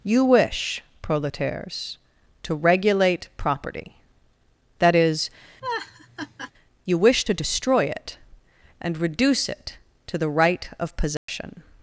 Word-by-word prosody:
You 230 +5 +3
wish, 260 - +3 0.2
proletaires, 150 - -4 0.4
to 160 - -4
REGULATE 185 +2 +3
PROPERTY; - - -5 0.8
that 170 0 +6
is, 160 -2 +3 1.6
you 180 -1 +2
wish 230 +9 +5
to 210 - 0
destroy 220 - +1
it - - -9 0.6
and 170 -1 -5
reduce 255 - +2
it - - -11 0.3
to 175 - -6
the 160 -1 -1
right 165 +4 +2
of 170 -2 -7
possession. 150 -1 -7
170 Hz, 105 wpm, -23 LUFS, 160-210 Hz, 1.6 s, that